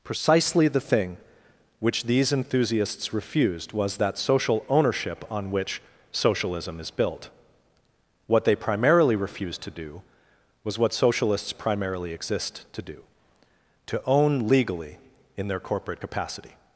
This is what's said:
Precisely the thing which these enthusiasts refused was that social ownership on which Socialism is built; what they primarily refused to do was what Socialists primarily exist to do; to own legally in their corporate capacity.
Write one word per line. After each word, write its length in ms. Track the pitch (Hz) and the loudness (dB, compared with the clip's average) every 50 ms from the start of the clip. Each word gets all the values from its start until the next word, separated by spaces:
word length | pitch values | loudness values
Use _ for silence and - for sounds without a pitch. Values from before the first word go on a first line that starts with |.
| _ | _
Precisely 640 | - 113 - - - 156 170 - - - 175 156 | -8 -8 0 4 4 4 4 4 2 4 4 4
the 140 | 151 127 135 | 4 4 0
thing 360 | - - 127 110 95 90 87 - - _ _ _ _ _ _ _ _ _ _ _ | 2 2 2 2 2 -2 -6 -14 -18 _ _ _ _ _ _ _ _ _ _ _
which 260 | 110 117 113 - - | -2 0 0 0 -2
these 280 | 113 123 131 135 135 143 | 2 2 2 2 2 0
enthusiasts 800 | 135 135 - - 127 123 104 113 110 104 98 - - - - - | -2 -2 0 0 0 0 2 0 0 0 -2 -4 -10 -8 -6 -4
refused 600 | 107 - - - 156 135 101 87 82 - - - | -6 -6 -2 0 2 2 2 0 -4 -10 -6 -4
was 240 | 107 101 101 - | -2 -2 -2 0
that 200 | - 107 98 - | -2 -2 -2 -2
social 480 | - - - 135 131 - - 113 110 - - | -2 2 2 2 2 4 2 0 0 0 2
ownership 560 | 135 151 151 127 107 - - 95 82 - - - | 2 4 4 2 0 -2 -6 -8 -8 -10 -10 -6
on 220 | 107 104 98 95 | -6 -6 -4 -2
which 300 | 98 98 95 - - - - _ _ _ _ _ - | -2 -2 -2 -2 -8 -12 -12 _ _ _ _ _ -6
Socialism 680 | - - 120 101 - - 92 90 85 80 92 80 80 | 0 2 2 2 2 -2 -4 -4 -4 -6 -8 -10 -10
is 100 | 80 - | -12 -10
built; 380 | - - 117 90 80 - - - _ _ _ _ _ _ _ _ _ _ _ _ _ _ _ _ _ _ _ | -2 0 0 0 -2 -8 -16 -20 _ _ _ _ _ _ _ _ _ _ _ _ _ _ _ _ _ _ _
what 160 | - 113 113 - | 4 4 4 6
they 100 | 117 104 | 4 2
primarily 640 | 101 - - 104 104 117 139 170 175 160 131 113 | 2 0 -2 0 2 4 4 6 6 6 4 2
refused 460 | 101 98 95 - - 98 87 80 - | 0 -2 -4 -4 -8 -6 -6 -6 -8
to 100 | - - | -10 -12
do 300 | 80 82 80 76 73 92 - _ _ _ _ _ _ _ _ _ _ _ _ | -10 -10 -12 -10 -12 -16 -18 _ _ _ _ _ _ _ _ _ _ _ _
was 120 | 107 101 | -8 0
what 140 | 110 117 107 | 2 2 2
Socialists 600 | - - 135 120 117 - 127 107 104 98 - - - | 2 4 4 4 4 2 0 0 0 -2 -4 -8 -12
primarily 580 | - - 113 104 101 98 95 95 90 90 85 | -4 -2 -2 -2 0 -2 -4 -4 -6 -6 -8
exist 540 | 82 82 - - 107 92 - - - - - _ - | -8 -10 -6 -4 -4 -4 -4 -8 -10 -14 -20 _ -12
to 80 | - | -12
do; 220 | 90 90 76 67 - _ _ _ _ _ _ _ _ _ _ _ _ _ _ _ _ | -12 -12 -16 -16 -18 _ _ _ _ _ _ _ _ _ _ _ _ _ _ _ _
to 160 | - - 110 - | -6 -6 -4 0
own 420 | 131 135 143 147 151 147 135 113 | 2 4 4 4 4 2 0 2
legally 500 | 107 135 135 120 104 92 85 80 76 76 - - _ _ _ _ _ _ | 4 4 4 4 0 -4 -6 -8 -12 -14 -18 -20 _ _ _ _ _ _
in 100 | - 98 | -6 -4
their 140 | 101 98 92 | -4 -4 -4
corporate 420 | - - 107 98 - - 87 - | -2 -4 -4 -4 -4 -8 -8 -8
capacity. 540 | - 95 - 104 87 82 - - - - - _ _ _ _ | -10 -6 -4 -6 -6 -6 -10 -14 -16 -18 -20 _ _ _ _